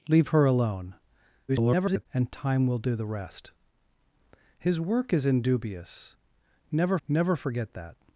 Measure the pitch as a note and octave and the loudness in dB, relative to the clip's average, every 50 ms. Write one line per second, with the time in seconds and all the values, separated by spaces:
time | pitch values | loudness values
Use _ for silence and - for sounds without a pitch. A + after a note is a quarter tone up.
0 | _ - D3+ E3 D#3 - - D#3 C#3+ C3+ B2+ B2 A#2+ A2 G2+ F#2 F2+ F#2 - _ | _ 4 4 4 4 4 4 4 4 6 4 4 2 0 -2 -6 -8 -12 -14 _
1 | _ _ _ _ _ _ _ _ _ - C3+ B2 A#2 A#2 B2 F3+ F#3 G3 F#3 - | _ _ _ _ _ _ _ _ _ -2 0 2 2 2 2 2 2 0 -2 -2
2 | _ _ - C3 B2 - - - - C3+ C3 C3 C3 B2+ B2 A#2+ G#2+ B2+ A#2+ G#2+ | _ _ -2 -2 -2 -2 -4 -6 -2 0 2 2 2 2 0 -2 -2 -2 -2 -2
3 | A2 G#2+ G#2+ G#2 F#2+ - - - - - _ _ _ _ _ _ _ _ _ _ | -4 -6 -6 -6 -8 -10 -12 -18 -20 -20 _ _ _ _ _ _ _ _ _ _
4 | _ _ _ _ _ _ - _ _ _ _ _ - F3+ F3+ D#3+ E3 F3 A3 B3 | _ _ _ _ _ _ -20 _ _ _ _ _ -2 -2 0 0 -2 0 0 -2
5 | B3+ - F#3+ D3+ B2+ C#3 C3 B2 A2+ B2+ B2+ A#2+ - G#2+ G2 F2 E2+ - - - | 0 0 0 2 2 2 2 2 2 2 0 0 -2 -6 -8 -10 -12 -14 -16 -18
6 | - - _ _ _ _ _ _ _ _ _ _ _ _ D3 D#3 F3 F3+ F#3+ E3 | -18 -20 _ _ _ _ _ _ _ _ _ _ _ _ -2 0 0 0 0 -2
7 | _ - C#3+ D#3+ E3+ F3+ F3+ - - C#3+ A#2 A#2+ A2+ - _ F#2 E2+ E2 - _ | _ 0 0 0 2 0 0 -2 -2 -4 -4 -4 -6 -6 _ -14 -14 -14 -16 _
8 | _ _ _ | _ _ _